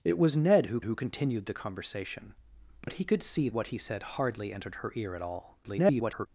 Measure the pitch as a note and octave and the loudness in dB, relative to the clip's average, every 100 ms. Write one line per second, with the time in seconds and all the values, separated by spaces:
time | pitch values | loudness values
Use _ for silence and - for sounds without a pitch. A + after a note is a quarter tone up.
0 | E3+ E3+ E3 D3+ D#3+ G3+ G2+ A#2 G#2 A2 | 2 4 4 6 6 6 6 -2 -2 -4
1 | B2+ - C#3 A2+ G2 G2+ G#2+ F#2+ - G2+ | -4 -2 0 0 -4 -6 -6 -4 -4 -4
2 | F#2+ - G#2 - - - - - - - | -8 -10 -14 -20 -20 -20 -20 -14 -12 -6
3 | - G#3 - - C3 A#2 G#2+ A#2 - G#2 | 0 0 2 0 2 0 -4 -6 -4 -6
4 | - - C3 A2 G#2 G2 G2 - A2 A#2 | -6 -2 -2 -2 -6 -6 -8 -8 -6 -4
5 | G2+ F2 F2 F2+ - - - G2+ F#3+ B2+ | -6 -6 -6 -8 -12 -18 -6 4 4 4
6 | A2 - G#2 | 0 -4 -6